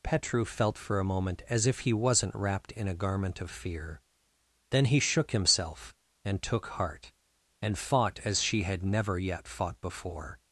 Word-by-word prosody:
Petru 120 Hz, -7 st, 0 dB
felt 105 Hz, 0 st, 0 dB
for 100 Hz, -2 st, -2 dB
a 95 Hz, -, 0 dB
moment 95 Hz, -1 st, -2 dB
as 115 Hz, -1 st, +3 dB
if 130 Hz, -, +2 dB
he 125 Hz, -, +1 dB
wasn't 110 Hz, -4 st, +4 dB
wrapped 100 Hz, 0 st, -3 dB
in 105 Hz, -2 st, -6 dB
a 95 Hz, -, -2 dB
garment 95 Hz, 0 st, -3 dB
of 90 Hz, -1 st, -8 dB
fear; 80 Hz, -3 st, -9 dB, 0.7 s
then 135 Hz, +1 st, +5 dB
he 145 Hz, +3 st, +5 dB
shook 155 Hz, +3 st, +3 dB
himself 95 Hz, -7 st, +3 dB, 0.3 s
and 100 Hz, -2 st, -2 dB
took -, -, -2 dB
heart, -, -, -6 dB, 0.5 s
and 105 Hz, -2 st, -1 dB
fought -, -, +2 dB
as 100 Hz, -4 st, +2 dB
she 110 Hz, -2 st, +2 dB
had 95 Hz, 0 st, -3 dB
never 100 Hz, -1 st, 0 dB
yet 90 Hz, -2 st, -4 dB
fought -, -, -5 dB
before. -, -, -9 dB
100 Hz, 175 wpm, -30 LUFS, 95-110 Hz, 0.7 s, then